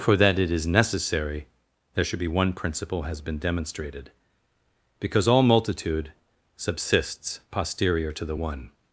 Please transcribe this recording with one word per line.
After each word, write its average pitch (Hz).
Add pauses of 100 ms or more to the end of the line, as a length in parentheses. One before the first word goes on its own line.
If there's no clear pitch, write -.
For 104
that 95
it 90
is 82
necessary 78 (480)
there 90
should 87
be 87
one 92
principle 87
has 80
been 78
demonstrated; 76 (920)
because 101
all 127
multitude 87 (460)
subsists - (100)
posterior 85
to 80
the 78
one. 76 (220)